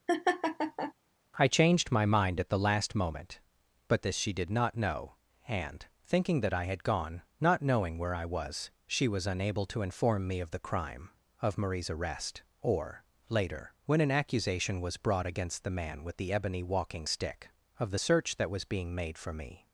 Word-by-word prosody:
I - - +7
changed 165 -1 +6
my 110 -4 +5
mind 105 -4 +4
at 95 - -1
the 100 - +2
last 105 +3 +2
moment; 80 -7 -3 0.5
but - - +4
this - - 0
she - - +1
did 90 -1 -3
not 115 +1 +1
know; 95 -10 -2 0.3
and, - - -4 0.2
thinking 175 -2 +3
that 105 -6 0
I 90 -1 +1
had 95 0 -4
gone, 85 0 -1 0.2
not 170 0 +6
knowing 105 - +2
where 90 +1 -2
I 85 -1 -4
was, 85 0 -4 0.2
she 135 - +3
was 100 -2 -2
unable 100 +1 -1
to 110 +2 -3
inform 100 0 +1
me 95 -1 -2
of 90 -3 -6
the - - -6
crime, - - -5 0.3
of 105 0 0
Marie's 95 -4 -2
arrest, - - -4 0.2
or, - - -1 0.3
later, - - -1
when 150 +2 +4
an 145 -4 +4
accusation 110 -9 +1
was 90 0 -4
brought 95 -5 +1
against 90 -3 -4
the 95 - -3
man 80 -3 -6
with 85 - -7
the 95 0 -4
ebony 100 -3 -1
walking 90 -4 -3
stick, - - -2 0.3
of 115 -5 -2
the 100 - 0
search 170 +8 +3
that - - 0
was 95 -3 -4
being 90 -4 -4
made 85 -2 -4
for - - -8
me." 80 -6 -12
95 Hz, 185 wpm, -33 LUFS, 90-110 Hz, 0.5 s, I